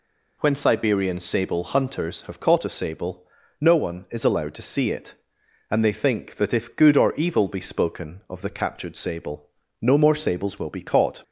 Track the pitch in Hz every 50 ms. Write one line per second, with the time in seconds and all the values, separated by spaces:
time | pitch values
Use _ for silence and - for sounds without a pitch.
0 | _ _ _ _ _ _ _ _ - 147 143 - - 135 117 107 - 107 104 98
1 | 95 92 87 87 - - - 101 92 - 90 85 87 - - 143 135 123 - -
2 | 82 82 - - - - - - - - 170 165 - 95 - - 92 82 80 -
3 | 87 90 90 - _ _ _ _ _ _ _ _ 151 160 175 156 104 87 87 90
4 | - _ - 113 - 123 104 85 76 76 73 - - - - 139 131 107 76 -
5 | - - - _ _ _ _ _ _ _ _ _ _ _ 107 110 110 107 101 -
6 | - 139 120 98 - - - - 104 - - 117 - - _ - 151 151 143 143
7 | 117 104 - - 160 175 - 117 101 92 - 95 - - - - 90 85 - -
8 | 80 76 87 95 _ _ - 90 - 95 - - 104 87 - - - 87 82 -
9 | - 92 85 85 - 76 73 73 _ _ _ _ _ _ _ _ - 123 139 147
10 | 156 151 151 - - 104 90 82 95 101 - - 87 78 - 92 - - - 131
11 | 92 65 - - - _